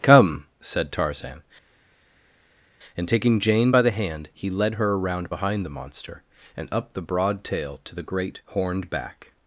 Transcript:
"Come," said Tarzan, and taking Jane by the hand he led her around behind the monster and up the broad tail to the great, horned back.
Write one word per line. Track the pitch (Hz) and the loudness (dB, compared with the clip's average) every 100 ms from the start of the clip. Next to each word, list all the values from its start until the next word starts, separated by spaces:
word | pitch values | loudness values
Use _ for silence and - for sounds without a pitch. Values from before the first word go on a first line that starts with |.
"Come," | - 139 92 71 - _ | 10 8 8 0 -12 _
said | - - 73 | -6 -4 -4
Tarzan, | - 76 73 64 76 _ - _ _ _ _ _ _ _ _ _ _ _ _ - - | -2 -2 -2 -10 -14 _ -20 _ _ _ _ _ _ _ _ _ _ _ _ -14 -6
and | 87 | -2
taking | 113 120 113 | 2 4 4
Jane | 110 110 123 | 4 4 4
by | 127 | 4
the | 120 | 4
hand | 107 95 78 78 | 0 -4 -6 -10
he | - 98 | -8 -4
led | 95 104 | 0 -2
her | 107 104 | 0 0
around | 98 92 90 87 | 0 -2 -4 -4
behind | 85 98 104 85 | -4 -2 -2 -4
the | |
monster | 71 67 - - - _ _ - - | -8 -12 -14 -16 -18 _ _ -16 -12
and | 82 | -4
up | 113 - | -4 -4
the | - | -10
broad | 85 90 98 98 | -2 0 0 -2
tail | - 87 71 69 - | -4 -4 -4 -10 -10
to | 87 | -10
the | |
great, | 78 92 95 - _ | -6 -4 -4 -8 _
horned | 98 92 92 87 | -2 -2 -2 -4
back. | 76 62 - - _ | -6 -6 -14 -20 _